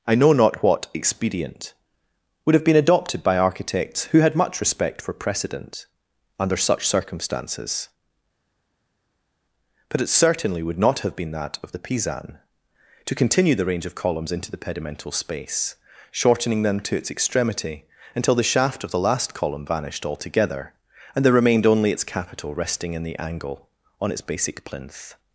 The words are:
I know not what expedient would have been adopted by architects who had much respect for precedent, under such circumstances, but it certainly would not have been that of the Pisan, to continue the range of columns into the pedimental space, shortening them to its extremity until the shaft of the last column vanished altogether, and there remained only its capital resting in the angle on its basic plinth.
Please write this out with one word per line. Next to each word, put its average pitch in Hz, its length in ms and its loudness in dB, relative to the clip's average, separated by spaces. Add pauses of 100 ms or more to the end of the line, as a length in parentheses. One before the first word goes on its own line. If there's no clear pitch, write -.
I 113 80 4
know 143 180 6
not 120 300 4
what 92 320 2
expedient 85 800 -4 (680)
would 156 120 4
have 156 80 4
been 160 120 4
adopted 151 460 4
by 92 160 4
architects - 680 0
who - 140 6
had 156 160 4
much - 240 -2
respect - 400 -2
for - 140 -8
precedent, - 720 -6 (540)
under 95 180 0
such - 300 0
circumstances, - 1000 -4 (2000)
but - 100 0
it 117 100 -2
certainly 110 520 2
would 82 160 -4
not 120 220 4
have 95 160 -4
been 82 160 -6
that 76 320 -8
of - 80 -14
the - 80 -10
Pisan, 87 580 -6 (680)
to 135 100 -4
continue 147 400 4
the 92 100 -2
range 87 180 -2
of 87 120 -10
columns 80 360 -2
into 87 200 -6
the 90 60 -10
pedimental 78 540 -8
space, - 600 -6 (380)
shortening 117 500 2
them 101 200 2
to - 140 -2
its - 140 -6
extremity 101 760 -4 (280)
until 127 220 2
the 117 80 2
shaft 131 400 0
of 85 80 -8
the 90 80 0
last 117 340 0
column 73 320 -4
vanished 76 400 -6
altogether, 78 680 -2 (420)
and 135 100 2
there 127 80 8
remained 117 320 6
only 110 240 6
its - 140 -2
capital - 500 -8
resting 85 400 -4
in 82 120 -6
the 80 140 -8
angle 76 520 -8 (320)
on 101 100 -2
its - 80 -6
basic - 460 -8
plinth. - 480 -14 (200)